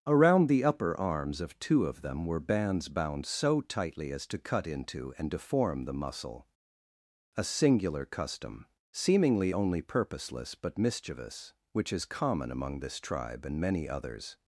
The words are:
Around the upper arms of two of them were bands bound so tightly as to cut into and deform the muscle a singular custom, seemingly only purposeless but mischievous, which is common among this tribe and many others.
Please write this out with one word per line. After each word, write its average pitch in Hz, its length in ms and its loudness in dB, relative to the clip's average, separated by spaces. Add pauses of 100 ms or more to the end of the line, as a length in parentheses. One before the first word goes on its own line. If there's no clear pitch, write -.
Around 160 400 8
the 131 160 6
upper 131 340 2
arms 73 440 0
of 82 180 -6
two 139 260 4
of 69 160 -4
them 73 240 -4
were 82 140 0
bands 101 500 0
bound 73 360 -2
so 151 360 0
tightly 80 500 -6
as 69 160 -6
to - 100 -6
cut 92 280 -4
into 67 520 -6
and 78 120 -4
deform 85 560 -2
the 67 80 -6
muscle 65 540 -8 (920)
a 107 80 -2
singular 92 600 2
custom, 58 600 -8 (260)
seemingly 127 600 4
only 90 300 0
purposeless 71 720 -4
but - 240 -6
mischievous, 69 760 -4 (200)
which 107 200 -2
is 92 120 -4
common 80 460 -2
among 67 280 -4
this 67 200 -8
tribe 62 460 -8
and 73 160 -4
many 87 260 0
others. 64 500 -8 (200)